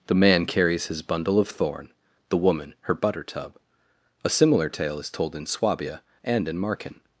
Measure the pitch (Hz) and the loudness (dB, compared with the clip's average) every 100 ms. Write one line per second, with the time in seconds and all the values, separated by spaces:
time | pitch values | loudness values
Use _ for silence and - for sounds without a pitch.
0 | - 92 98 90 85 98 87 85 - 80 | 0 4 6 6 2 2 2 0 -4 -8
1 | - 82 82 101 98 - 78 71 71 _ | -4 -2 2 2 0 -2 -4 -4 -14 _
2 | _ _ _ 87 92 80 71 - - 87 | _ _ _ 2 4 2 -6 -12 -4 0
3 | 107 82 - - 69 _ _ _ _ _ | 0 -2 -10 -10 -10 _ _ _ _ _
4 | _ _ 90 - 156 120 78 - 76 76 | _ _ -4 4 4 4 0 -4 -6 -6
5 | - - 80 76 80 - 107 85 76 80 | -10 -4 -4 -4 -8 -2 -2 0 -6 -10
6 | _ _ - 120 80 82 101 101 - - | _ _ -2 -2 -2 -4 -4 -6 -8 -16
7 | _ _ | _ _